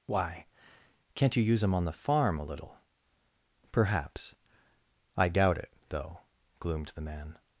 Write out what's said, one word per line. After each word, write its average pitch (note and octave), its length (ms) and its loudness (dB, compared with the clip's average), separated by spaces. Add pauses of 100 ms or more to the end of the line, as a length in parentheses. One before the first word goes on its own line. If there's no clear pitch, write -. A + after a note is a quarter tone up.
"Why, F2+ 420 -2 (680)
can't C3+ 200 2
you A#2+ 80 4
use G#2+ 200 4
him G2 100 4
on F2+ 120 2
the D#2+ 60 -2
farm C3 480 0
a D2 60 -6
little?" - 340 -10 (920)
"Perhaps. G2 640 -2 (840)
I F#2 140 4
doubt F#2 300 4
it, - 120 -14 (180)
though," D#2 320 -10 (380)
gloomed D#2 360 -4
the D#2 100 -8
man. D2+ 320 -12 (220)